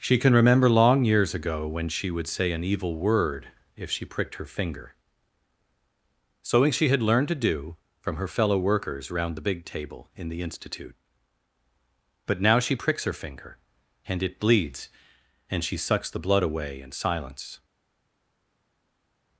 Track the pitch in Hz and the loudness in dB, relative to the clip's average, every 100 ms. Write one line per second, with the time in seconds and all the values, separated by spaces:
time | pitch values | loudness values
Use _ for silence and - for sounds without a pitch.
0 | - 127 135 120 120 127 127 113 117 135 | 2 4 6 8 8 6 6 8 6 6
1 | 117 107 95 87 82 78 78 80 82 - | 4 4 2 -2 -4 -4 -4 -4 -4 -4
2 | 92 85 80 - 90 82 90 98 90 80 | -4 -4 -4 -2 -2 -2 -2 -2 -2 -2
3 | 95 110 80 69 - _ _ - 90 - | 2 2 0 -4 -12 _ _ -14 -8 -6
4 | - - 98 - 78 - 90 69 58 _ | -6 -6 -6 -6 -8 -4 -4 -6 -12 _
5 | _ _ _ _ _ _ _ _ _ _ | _ _ _ _ _ _ _ _ _ _
6 | _ _ _ _ - 123 143 - 147 135 | _ _ _ _ 0 2 2 2 0 2
7 | 107 120 143 156 113 78 71 82 _ _ | 4 2 2 0 0 0 -6 -14 _ _
8 | - 78 92 - 107 98 92 104 - 69 | -6 -4 -4 0 2 2 2 0 -2 -10
9 | - 87 85 78 80 87 - 80 73 67 | -6 -4 -2 -4 -4 -6 -6 -10 -8 -12
10 | 60 - 82 85 87 - - - 65 - | -16 -10 -8 -6 -6 -8 -14 -12 -14 -18
11 | _ _ _ _ _ _ _ _ _ _ | _ _ _ _ _ _ _ _ _ _
12 | _ _ - 92 101 117 - 127 - - | _ _ -6 0 4 4 2 -2 -2 -2
13 | - 82 78 67 57 - _ _ _ _ | -4 -6 -10 -12 -18 -20 _ _ _ _
14 | - 92 90 - 107 113 76 - - _ | -6 -2 -2 0 4 4 2 -10 -16 _
15 | _ _ _ _ _ 92 - 90 - 104 | _ _ _ _ _ -4 -4 -6 0 -2
16 | - - 85 98 85 78 73 67 67 - | -2 -6 2 2 2 -2 -6 -10 -12 -4
17 | 92 85 67 67 - - _ _ _ _ | -2 -2 -6 -12 -16 -18 _ _ _ _
18 | _ _ _ _ _ _ _ _ _ _ | _ _ _ _ _ _ _ _ _ _
19 | _ _ _ | _ _ _